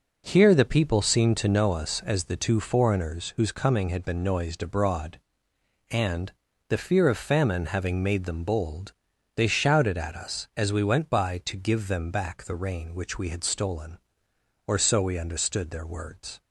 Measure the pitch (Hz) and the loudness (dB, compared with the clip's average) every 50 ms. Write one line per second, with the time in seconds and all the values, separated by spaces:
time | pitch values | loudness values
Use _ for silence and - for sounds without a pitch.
0 | _ _ _ _ _ - - 175 208 214 190 139 120 - - 151 160 147 113 104 | _ _ _ _ _ 2 6 8 8 8 8 6 4 4 4 2 2 4 2 2
1 | - - - 120 113 113 110 - - 101 101 104 107 104 87 80 80 - - - | 2 2 2 4 4 4 4 2 2 2 4 4 4 2 0 -2 -4 -6 -8 -6
2 | - - 110 95 - - 95 - - - 117 107 - - - 123 123 113 104 95 | -4 -2 -2 -2 -2 -4 -6 -4 0 0 0 0 0 0 2 4 4 4 2 2
3 | 85 80 82 85 - - - - 113 104 - - - 135 127 104 95 87 87 92 | -2 -4 -6 -8 -10 -8 -2 -2 -2 -2 -2 -2 0 2 2 2 0 0 -2 -4
4 | 90 - 85 87 90 98 95 87 85 82 82 - - 85 - 101 104 98 90 80 | -4 -4 -4 -2 0 0 0 0 -2 -4 -6 -8 -8 -4 0 0 2 2 0 -2
5 | 78 85 - - _ _ _ _ _ _ _ _ _ _ _ _ _ _ - 117 | -6 -10 -12 -16 _ _ _ _ _ _ _ _ _ _ _ _ _ _ -2 -2
6 | 113 95 85 85 92 95 - _ _ _ _ _ _ _ 113 - - - 180 190 | 0 0 -2 -4 -6 -8 -10 _ _ _ _ _ _ _ -4 -4 0 2 2 4
7 | 180 143 110 - - - 143 156 156 110 92 90 82 80 90 95 92 90 90 92 | 4 4 2 0 -2 0 2 2 2 2 0 -2 -4 -2 -4 -2 -2 0 -2 0
8 | 92 98 104 98 92 92 80 82 85 98 110 113 87 78 76 85 95 - _ _ | 0 0 0 0 -2 -4 -6 -4 -2 -2 -2 -2 -2 -4 -6 -10 -12 -14 _ _
9 | _ _ _ _ _ _ _ - 117 104 - - - 139 151 156 131 107 90 82 | _ _ _ _ _ _ _ 0 0 2 2 2 2 4 4 4 4 2 0 -2
10 | 82 82 82 - - - - - - _ _ - 107 98 104 104 104 101 113 151 | -6 -8 -10 -12 -12 -10 -10 -10 -12 _ _ -2 -2 0 2 2 2 4 2 2
11 | 160 _ 123 107 95 92 90 90 - - - 95 95 107 113 113 104 95 98 87 | 2 _ 0 0 0 0 -4 -6 -8 -8 -10 -4 -2 0 0 0 0 -2 -2 -2
12 | 85 82 87 104 95 90 - - - - 90 85 92 95 92 85 80 82 85 92 | -2 -2 -4 -4 -4 -4 -10 -12 -10 -10 -8 -6 -4 -6 -6 -6 -8 -8 -8 -8
13 | 87 - - - 95 85 80 85 - - - - 107 95 90 80 80 78 85 - | -8 -6 -6 -6 -6 -6 -6 -6 -4 -4 -2 -2 -2 -4 -4 -6 -10 -12 -16 -18
14 | _ _ _ _ _ _ _ _ _ _ _ _ _ - 107 - - - 120 107 | _ _ _ _ _ _ _ _ _ _ _ _ _ -2 0 2 2 2 2 2
15 | 95 92 90 85 82 82 85 - - - - 107 87 80 - 82 82 82 87 85 | 2 0 -2 -4 -4 -6 -4 -4 -4 -2 -2 -4 -4 -4 -8 -10 -8 -8 -10 -10
16 | 82 - - - - - - - _ _ | -10 -12 -14 -14 -16 -16 -16 -16 _ _